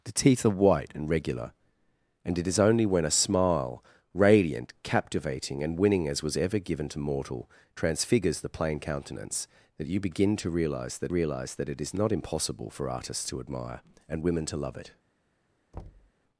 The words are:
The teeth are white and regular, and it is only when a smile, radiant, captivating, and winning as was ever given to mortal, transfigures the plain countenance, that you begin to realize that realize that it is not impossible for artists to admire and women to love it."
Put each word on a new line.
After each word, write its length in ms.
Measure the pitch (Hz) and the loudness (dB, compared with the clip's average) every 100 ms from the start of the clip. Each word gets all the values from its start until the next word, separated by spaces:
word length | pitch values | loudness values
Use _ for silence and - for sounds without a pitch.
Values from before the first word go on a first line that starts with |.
The 80 | - | -6
teeth 340 | - 147 123 | 4 6 6
are 120 | 113 95 | 4 6
white 340 | 98 78 65 | 6 4 0
and 120 | - 76 | -8 0
regular, 460 | 82 76 62 62 _ _ _ _ _ _ _ | 0 0 -6 -8 _ _ _ _ _ _ _
and 140 | - 87 | -4 -2
it 80 | 87 | 0
is 100 | 90 | 4
only 300 | 104 117 110 | 6 6 4
when 180 | 90 | 2
a 60 | 78 | 2
smile, 720 | - - 95 92 82 64 60 _ _ _ | 2 2 4 4 2 -2 -8 _ _ _
radiant, 580 | 87 101 107 85 60 60 - | 4 8 8 6 -2 -8 -14
captivating, 800 | - 117 - 95 71 65 - 69 | 0 0 0 -4 -4 -6 -6 -4
and 160 | 76 82 | -2 2
winning 300 | 104 95 76 | 4 4 0
as 160 | 71 | -2
was 120 | 76 | -2
ever 220 | 71 90 107 | -2 0 -2
given 320 | 92 73 71 | -2 -4 -4
to 100 | 76 | -4
mortal, 500 | 73 69 65 64 - - _ | -4 -4 -4 -8 -10 -20 _
transfigures 680 | - 82 78 - 117 87 71 | -2 -2 0 2 2 2 -2
the 80 | - | -8
plain 300 | - 80 76 | -4 -2 -2
countenance, 680 | - 71 - 50 50 - - _ _ - | -4 -6 -6 -12 -6 -8 -8 _ _ -10
that 100 | 73 | -4
you 120 | 95 | -2
begin 380 | 98 78 101 104 | -2 2 2 2
to 120 | 90 | -2
realize 480 | 85 80 67 62 - | 0 0 -2 -6 -8
that 160 | - | -2
realize 460 | 87 80 65 65 | 0 0 -4 -8
that 160 | - 69 | -8 -8
it 100 | 69 | -6
is 140 | 73 | -6
not 180 | 92 107 | -2 0
impossible 600 | 90 - 80 - 57 55 | 0 -2 -4 -4 -6 -12
for 180 | - 67 | -8 -6
artists 360 | 62 - - - | -6 -8 -8 -8
to 100 | 69 | -8
admire 420 | 62 64 60 62 _ _ - | -8 -8 -8 -12 _ _ -8
and 140 | 80 | -2
women 240 | 85 85 78 | 0 0 -2
to 100 | 78 | -6
love 200 | 67 58 | -6 -8
it." 160 | - _ _ _ _ _ _ _ _ - - - _ _ _ | -18 _ _ _ _ _ _ _ _ -16 -16 -20 _ _ _